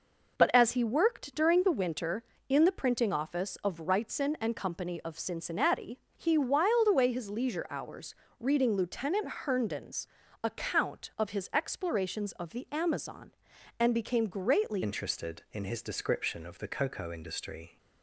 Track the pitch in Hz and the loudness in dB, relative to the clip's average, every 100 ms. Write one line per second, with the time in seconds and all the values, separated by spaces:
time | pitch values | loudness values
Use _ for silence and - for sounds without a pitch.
0 | _ _ _ _ - 247 233 254 233 262 | _ _ _ _ 6 6 6 2 2 4
1 | 440 - - - 320 349 370 247 180 156 | 2 2 -12 0 4 6 4 2 0 -2
2 | 165 202 _ _ _ 277 330 339 254 240 | -2 -4 _ _ _ 6 6 4 0 2
3 | 226 156 156 175 190 - 202 165 160 190 | 2 0 -2 -2 -4 -2 -4 -2 0 0
4 | 233 - 285 302 226 226 190 175 180 170 | 0 -2 -2 0 -2 -2 -4 -4 -4 -4
5 | 165 - - 170 - 170 311 - - 254 | -6 -6 -6 -4 -4 0 0 0 -4 -12
6 | _ _ 330 320 247 285 381 466 427 320 | _ _ 0 2 2 2 4 4 4 4
7 | 254 240 202 208 254 180 - 143 127 98 | 2 0 -4 -2 -2 -2 -4 -6 -6 -10
8 | 160 - _ _ 240 285 247 202 180 - | -12 -16 _ _ 0 2 4 2 0 -2
9 | 285 392 277 - - 254 233 143 110 - | 0 0 -2 -6 -2 0 0 -4 -8 -10
10 | - _ _ - - - - 339 170 160 | -10 _ _ -6 -6 -4 0 0 0 -6
11 | - - 214 202 - - - - 359 226 | -12 -4 -2 -2 -2 -2 -2 -6 -2 0
12 | 185 - 202 - 170 233 - 302 349 185 | -2 -4 -6 -6 -8 -8 -6 -2 0 -2
13 | - - - _ _ - - _ 240 233 | -4 -14 -18 _ _ -20 -20 _ 2 2
14 | 226 240 220 196 190 339 427 202 190 - | 2 0 2 0 2 2 2 0 -2 -2
15 | 98 - 82 82 _ 107 98 113 - - | -4 -4 -6 -8 _ -6 -4 -4 -4 -4
16 | - 123 - 85 82 - - - 135 - | -2 0 -2 -6 -10 -10 -8 -4 -4 -4
17 | 85 82 80 78 - 82 80 _ _ _ | -8 -8 -8 -10 -10 -12 -14 _ _ _